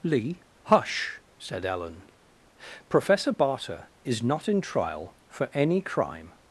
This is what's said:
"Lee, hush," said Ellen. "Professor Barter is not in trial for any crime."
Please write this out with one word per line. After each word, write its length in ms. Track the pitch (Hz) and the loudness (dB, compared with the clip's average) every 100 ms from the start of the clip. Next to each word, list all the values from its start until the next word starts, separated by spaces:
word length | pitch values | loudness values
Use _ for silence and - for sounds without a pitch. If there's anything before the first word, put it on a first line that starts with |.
"Lee, 380 | 175 151 113 180 - _ | 2 0 0 -8 -14 _
hush," 580 | - 214 - - - - _ - | 4 4 6 -4 -6 -8 _ -18
said 280 | - 92 | -8 -6
Ellen. 380 | 92 90 85 82 98 - - _ - _ - - - | -4 -4 -6 -12 -20 -20 -20 _ -20 _ -18 -18 2
"Professor 420 | 151 - 196 294 | 2 6 4 4
Barter 600 | 226 139 131 - 78 - - | 2 0 0 -6 -10 -12 -12
is 200 | 143 113 | -4 0
not 260 | 117 156 - | 0 0 2
in 120 | 202 | 0
trial 560 | - - 85 78 80 - - | 0 -2 -2 -4 -10 -16 -20
for 220 | - 135 | -6 -2
any 280 | 143 151 185 | 2 2 2
crime." 540 | 190 - 78 80 80 - - | 0 -2 -2 -4 -16 -20 -20